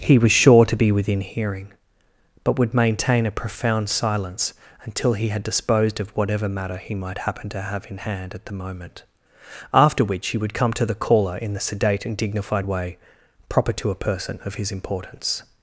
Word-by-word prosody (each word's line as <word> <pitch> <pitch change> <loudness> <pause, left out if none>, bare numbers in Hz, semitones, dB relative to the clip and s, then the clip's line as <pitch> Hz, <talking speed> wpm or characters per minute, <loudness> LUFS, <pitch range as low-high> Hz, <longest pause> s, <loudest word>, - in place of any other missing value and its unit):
He 140 - +7
was 115 -2 +5
sure 115 +1 +10
to 115 - -1
be 110 -1 +4
within 100 -1 0
hearing, 100 -1 -6 0.7
but - - +1
would 125 -2 +1
maintain 115 0 +3
a - - -2
profound 110 0 -2
silence 100 -3 -1 0.3
until 120 - 0
he 115 +1 -2
had 105 -1 -4
disposed 110 -1 +1
of 105 0 -7
whatever 105 0 -1
matter 95 -2 -6
he 105 +3 -8
might 95 0 -7
happen 105 0 -5
to 100 -2 -7
have 95 0 -6
in 95 - -12
hand 95 -2 -7
at 105 +1 -13
the - - -10
moment, 95 -2 -11 0.7
after 150 -3 +7
which 95 -4 -3
he 115 - -2
would 105 0 -4
come 120 -2 +1
to 120 0 -1
the 115 - -2
caller 95 -3 +2
in 110 -3 -6
the 100 - -5
sedate 100 0 0
and 110 -3 -6
dignified 105 -1 -2
way 90 -2 -5 0.5
proper - - +1
to - - -3
a - - -8
person - - -4
of 100 0 -7
his 100 +1 -4
importance. 95 -1 -5
105 Hz, 195 wpm, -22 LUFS, 95-110 Hz, 0.7 s, sure